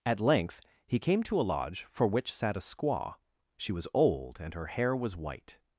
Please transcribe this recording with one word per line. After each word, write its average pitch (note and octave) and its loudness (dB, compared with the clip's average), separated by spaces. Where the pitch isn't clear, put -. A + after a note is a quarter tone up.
At A#2 2
length G#2+ 2
he B2 0
came G3 2
to G#3+ 0
a C#3 2
lodge D#2+ -2
for - 2
which A2 0
sat G#2 -2
a F#2+ -4
squaw. - -2
She - -6
was E2+ -4
old C#2 2
and D#2+ -8
her E2 -6
hair B2 0
was A#2 -4
white. D2 -10